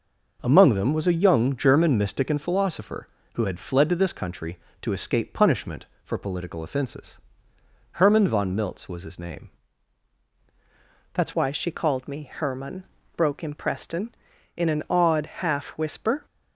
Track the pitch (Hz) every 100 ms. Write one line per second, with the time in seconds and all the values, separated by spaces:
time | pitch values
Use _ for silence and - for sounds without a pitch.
0 | _ _ _ _ 127 156 175 98 104 156
1 | 170 170 190 131 123 127 135 143 170 113
2 | 101 - 135 147 - 185 196 - - -
3 | - _ _ - 104 87 - 131 151 170
4 | 185 - 90 - 82 - _ _ - 95
5 | - 120 - - 160 123 - 80 - _
6 | _ 113 101 92 87 82 80 139 135 -
7 | - - _ _ _ _ _ _ _ -
8 | 196 214 185 110 98 98 98 - - 87
9 | 90 - 85 76 98 _ _ _ _ _
10 | _ _ _ _ _ _ _ _ _ _
11 | _ - 165 170 139 143 170 - 160 131
12 | 135 143 143 - 147 131 135 190 - _
13 | _ - 156 143 151 147 151 139 - 170
14 | 226 _ _ _ _ - 165 151 - 175
15 | 170 156 151 - 175 143 - - 156 -
16 | 214 294 _ _ _